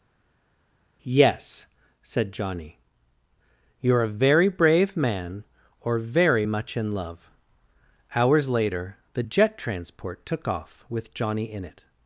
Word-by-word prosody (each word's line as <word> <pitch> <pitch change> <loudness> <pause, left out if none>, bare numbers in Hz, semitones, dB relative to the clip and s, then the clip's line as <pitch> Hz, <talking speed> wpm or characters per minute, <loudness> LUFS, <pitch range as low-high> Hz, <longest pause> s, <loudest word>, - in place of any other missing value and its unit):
"Yes," 135 +3 +3 0.4
said 105 -4 -3
Johnny. 85 - -7 1.0
"You're 125 -1 +3
a 105 -2 -3
very 155 +8 +6
brave 185 +1 +4
man, 100 - -3 0.4
or 120 -1 -1
very 115 0 +3
much 105 +2 -4
in 110 -3 -2
love." 85 -4 -8 0.9
Hours 135 +4 +4
later, 100 -6 -2 0.2
the 125 - -1
jet 210 - +2
transport 90 -6 -8
took - - -5
off - - -7
with 115 -1 -7
Johnny 110 -1 -4
in 100 -3 -8
it. 80 - -19
115 Hz, 120 wpm, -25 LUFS, 100-135 Hz, 1.0 s, very